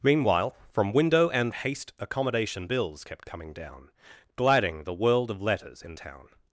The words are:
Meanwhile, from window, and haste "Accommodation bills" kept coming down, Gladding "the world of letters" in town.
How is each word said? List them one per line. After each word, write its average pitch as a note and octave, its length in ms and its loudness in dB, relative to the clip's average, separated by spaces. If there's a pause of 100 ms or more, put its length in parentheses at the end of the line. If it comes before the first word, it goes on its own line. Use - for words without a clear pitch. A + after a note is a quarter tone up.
Meanwhile, B2 520 4 (120)
from G2+ 260 0
window, D#3+ 360 4
and A#2+ 240 0
haste - 480 -8
"Accommodation A2+ 680 -2
bills" F#2 360 -4
kept - 240 -16
coming D#2+ 260 -12
down, C2+ 380 -14 (460)
Gladding G#2+ 480 2
"the F2+ 100 -6
world A#2 360 2
of G2 120 -8
letters" G2 400 -4
in E2 140 -14
town. C#2 320 -16 (260)